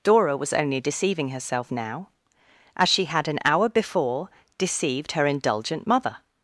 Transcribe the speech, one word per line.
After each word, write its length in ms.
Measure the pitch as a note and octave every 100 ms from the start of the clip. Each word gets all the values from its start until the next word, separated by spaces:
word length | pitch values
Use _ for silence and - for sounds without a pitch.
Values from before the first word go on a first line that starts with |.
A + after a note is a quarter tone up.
Dora 320 | G3+ A3+ E3+
was 160 | C#3 C#3+
only 300 | - D3 C3+
deceiving 480 | C3 - G3 F3 C3+
herself 400 | C3 - B2 B2
now, 400 | B2 A2 C3 G3 _ _ _ _ _ _
as 140 | - F3+
she 160 | -
had 220 | E3 D#3+ D#3
an 100 | D3
hour 240 | C#3+ D#3+ A3+
before 640 | A3 - F#3 C3 B2+ F#3 - _ -
deceived 540 | F#3 - D#3 B2+ D3+
her 140 | E3 C#3+
indulgent 600 | C#3+ C3+ G#2+ A2 D#3 -
mother. 320 | F#3 - - _ _